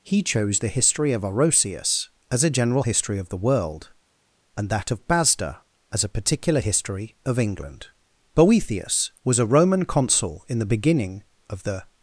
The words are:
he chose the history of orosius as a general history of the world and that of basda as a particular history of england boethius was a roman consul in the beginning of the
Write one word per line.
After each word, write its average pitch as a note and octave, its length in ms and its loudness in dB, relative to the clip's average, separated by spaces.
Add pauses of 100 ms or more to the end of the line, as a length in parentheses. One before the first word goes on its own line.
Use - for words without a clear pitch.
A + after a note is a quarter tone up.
he G3+ 220 0
chose G#2 360 0
the A2+ 80 -2
history C3+ 460 0
of G#2 100 -2
orosius G2+ 840 0 (220)
as B2+ 120 2
a E3+ 60 4
general B2 340 2
history G#2+ 380 -4
of F2+ 120 -10
the G2 60 -8
world F#2 540 -2 (680)
and G#2 100 -4
that G#2 240 -4
of - 160 -6
basda D#3+ 520 0 (320)
as - 120 -2
a G#2 100 -6
particular C#3+ 460 0
history G#2 640 -4
of B2+ 160 -2
england E2 480 -6 (460)
boethius F3 800 2 (120)
was B2 160 2
a A#2 60 4
roman F3 400 4
consul A2 640 0
in A#2+ 100 -4
the A2 140 -2
beginning A2 520 0 (240)
of F#2+ 160 -12
the F#2+ 200 -8 (180)